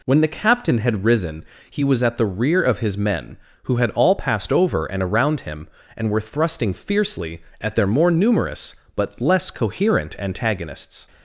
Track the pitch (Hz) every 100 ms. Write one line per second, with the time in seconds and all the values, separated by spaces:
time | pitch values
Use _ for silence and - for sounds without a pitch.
0 | - 147 156 - 214 240 - 117 120 107
1 | 104 117 87 78 - - - - 139 123
2 | 120 - 107 92 131 180 131 107 113 101
3 | 104 85 57 - - _ - 120 120 -
4 | 143 196 - 107 - 143 180 98 78 95
5 | 92 107 143 156 - 76 80 - - -
6 | 117 107 - 143 160 - 107 90 - 143
7 | 104 - 82 82 - - 107 - 98 120
8 | 175 165 220 202 82 - - - _ -
9 | 101 - 131 185 - - 110 - 208 170
10 | 78 - 98 92 113 92 82 67 - -
11 | - -